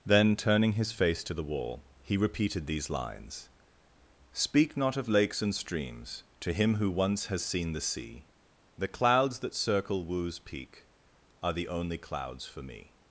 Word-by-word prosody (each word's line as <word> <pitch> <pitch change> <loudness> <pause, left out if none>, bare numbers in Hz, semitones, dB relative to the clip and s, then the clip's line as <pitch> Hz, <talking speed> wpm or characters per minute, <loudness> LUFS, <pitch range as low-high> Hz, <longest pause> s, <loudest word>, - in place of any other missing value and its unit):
Then 105 +1 +7
turning 110 +1 +4
his 110 +1 0
face 85 -7 +1
to - - -4
the 85 -1 -5
wall, 75 0 -5 0.2
he 75 +9 -1
repeated 100 -4 0
these 75 0 -3
lines: 65 -6 -7 0.8
"Speak 150 +1 +3
not 135 -1 +1
of 135 -3 -3
lakes 105 -2 +3
and 105 -2 0
streams 75 -11 -6 0.2
to 85 - -2
him 110 +4 +3
who 105 -1 +1
once 95 +2 0
has 90 -3 -2
seen 85 -3 -2
the 75 - -5
sea; - - -4 0.5
The - - -2
clouds 125 0 +4
that - - -6
circle 100 -2 0
Wu's 85 0 -4
peak 65 -2 -13 0.6
are 90 -1 +1
the 85 +1 -4
only 85 -1 -4
clouds 65 -5 -8
for - - -12
me." 65 - -15
95 Hz, 170 wpm, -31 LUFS, 85-105 Hz, 0.8 s, Then